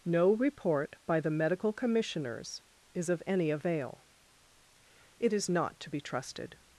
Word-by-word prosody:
No 170 +2 +6
report 210 - +1
by 165 -2 +3
the 160 - 0
Medical 160 +7 +2
Commissioners 215 - -2 0.3
is 180 -1 -2
of 175 -2 +1
any 180 -5 +2
avail. 150 -4 -2 1.2
It 235 -1 +3
is 205 -3 +1
not 170 -3 +1
to 170 - -10
be 150 -2 -4
trusted. - - -7
175 Hz, 140 wpm, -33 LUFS, 155-205 Hz, 1.2 s, No